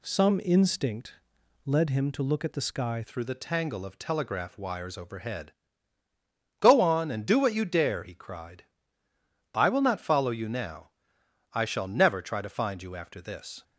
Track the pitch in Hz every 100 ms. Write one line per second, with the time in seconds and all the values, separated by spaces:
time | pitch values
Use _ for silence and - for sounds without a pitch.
0 | - - 196 202 - 180 196 - 127 110
1 | - - _ _ _ _ 139 143 160 135
2 | 139 135 135 147 156 139 - - 120 117
3 | 110 - 120 127 - 165 160 104 95 -
4 | - 160 131 95 87 - 95 90 90 92
5 | 87 95 117 95 73 _ _ _ _ _
6 | _ _ _ _ _ _ 220 269 170 165
7 | 160 110 107 254 269 214 202 170 143 95
8 | 85 87 - 87 85 90 _ _ _ _
9 | _ _ _ _ _ 110 147 262 269 208
10 | - 147 131 117 110 123 92 80 85 _
11 | _ _ _ _ _ 117 113 - 95 113
12 | 180 95 - 107 98 - 110 95 92 90
13 | 85 92 95 92 - - _